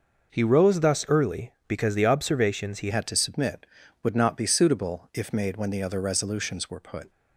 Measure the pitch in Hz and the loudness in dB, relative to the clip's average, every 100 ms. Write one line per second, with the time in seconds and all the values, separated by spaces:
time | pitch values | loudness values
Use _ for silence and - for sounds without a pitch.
0 | _ _ _ - 113 135 196 180 156 143 | _ _ _ -2 4 6 6 4 2 0
1 | - 151 123 87 117 _ _ 104 113 104 | 0 0 0 -4 -10 _ _ -2 0 2
2 | 107 143 - 143 104 101 101 104 101 - | 2 2 0 2 2 0 -8 -6 -4 -4
3 | - - - - 123 - _ - - _ | -2 -2 -2 -2 -2 -4 _ -20 -20 _
4 | 120 113 117 - 110 - 170 123 92 87 | -2 2 2 0 -2 4 4 2 -2 -6
5 | _ - 104 110 98 101 101 98 95 98 | _ -10 -4 -2 -2 -2 -4 -4 -4 -2
6 | 95 92 101 107 - 90 - 87 - 87 | -2 -2 -4 -6 -6 -8 -10 -12 -12 -14
7 | - _ _ | -14 _ _